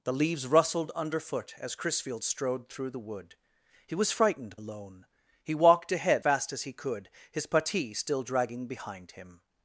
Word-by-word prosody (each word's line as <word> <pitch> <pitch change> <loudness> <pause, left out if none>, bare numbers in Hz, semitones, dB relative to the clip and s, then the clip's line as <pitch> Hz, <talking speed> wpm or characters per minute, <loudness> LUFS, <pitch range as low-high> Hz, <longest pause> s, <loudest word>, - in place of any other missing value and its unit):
The 125 - -2
leaves 150 -1 0
rustled 160 +2 +4
underfoot 160 0 -4
as - - -6
Chrisfield 110 - -2
strode 125 -2 -2
through 135 -2 -6
the 130 - -9
wood. 105 -6 -12 0.5
He - - -7
was 215 +2 +2
frightened 140 - +1
alone. 105 -3 -13 0.4
He 155 - -3
walked 170 +2 +7
ahead 180 - +2
fast 140 -1 +2
as 135 - -4
he 135 - -9
could, 100 -5 -7 0.2
his 155 -1 -4
puttee 160 - 0
still 135 +3 -1
dragging 125 0 -2
behind 95 -8 -11
him. 90 -2 -19
130 Hz, 170 wpm, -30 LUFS, 110-160 Hz, 0.5 s, walked